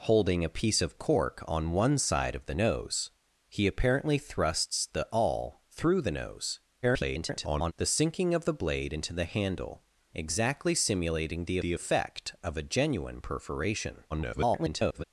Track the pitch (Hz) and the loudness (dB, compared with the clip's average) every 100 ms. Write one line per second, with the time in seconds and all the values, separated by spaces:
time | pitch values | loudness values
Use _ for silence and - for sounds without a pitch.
0 | - 110 95 90 82 - 113 - 85 - | 6 6 6 2 0 0 0 2 0 -2
1 | - 135 64 - - 80 80 85 123 143 | 0 2 0 -4 -4 -2 0 2 4 2
2 | - 73 64 69 - 71 110 65 - - | 2 0 0 -4 -4 0 0 0 -4 -6
3 | - _ _ _ _ - 98 - 127 135 | -6 _ _ _ _ 2 2 4 2 4
4 | 151 147 - - 80 80 - - - 80 | 2 0 -2 0 0 0 -2 -4 -4 -4
5 | - 113 101 58 60 - _ - 156 190 | -2 0 2 0 -6 -12 _ -2 2 2
6 | 117 69 55 50 - - _ _ 123 127 | 2 -2 -6 -8 -8 -8 _ _ 2 2
7 | 67 71 - - - 73 85 - - - | 0 -2 -4 -4 -2 0 0 0 0 2
8 | 156 - 180 170 165 151 85 69 69 76 | 2 2 0 2 0 -2 0 0 -2 -4
9 | - 85 85 110 98 90 58 - _ _ | -4 -4 -2 0 0 -2 -6 -10 _ _
10 | _ - 78 87 117 147 175 165 - 95 | _ -8 -4 0 0 0 0 0 2 2
11 | 82 80 80 80 85 92 87 82 - 151 | 2 0 0 -2 -2 0 0 -2 0 0
12 | - - - - 85 78 71 120 156 110 | 0 -8 -12 -8 -6 -6 -2 0 2 0
13 | 64 62 - 67 - 69 92 104 - - | -4 -8 -6 -6 -4 -2 -2 -2 -6 -10
14 | - 78 62 - 120 104 80 78 87 - | -6 -4 -4 0 0 2 -2 0 -2 -2
15 | - | -12